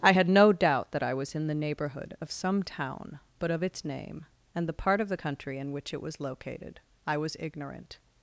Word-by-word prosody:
I 195 Hz, -, +11 dB
had 185 Hz, -1 st, +6 dB
no 205 Hz, +2 st, +10 dB
doubt 175 Hz, -2 st, +3 dB
that 145 Hz, -3 st, -1 dB
I -, -, 0 dB
was 135 Hz, +3 st, -4 dB
in 155 Hz, 0 st, -2 dB
the 150 Hz, -, -1 dB
neighborhood 150 Hz, -1 st, -4 dB
of 160 Hz, -, -9 dB
some 195 Hz, +1 st, 0 dB
town, 145 Hz, -3 st, -7 dB, 0.2 s
but 170 Hz, -2 st, -1 dB
of 165 Hz, +1 st, -1 dB
its 185 Hz, -, -2 dB
name, 150 Hz, +1 st, -9 dB, 0.3 s
and 170 Hz, -1 st, -2 dB
the 165 Hz, -, -3 dB
part 195 Hz, +6 st, +3 dB
of 215 Hz, -, -1 dB
the 185 Hz, -, -1 dB
country 140 Hz, -5 st, -5 dB
in 140 Hz, +1 st, -6 dB
which 145 Hz, +2 st, -7 dB
it 150 Hz, -, -5 dB
was 160 Hz, -1 st, -8 dB
located, 135 Hz, -3 st, -9 dB, 0.3 s
I 150 Hz, 0 st, +1 dB
was 155 Hz, 0 st, -3 dB
ignorant. 150 Hz, -3 st, -10 dB
155 Hz, 225 wpm, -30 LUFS, 145-180 Hz, 0.3 s, I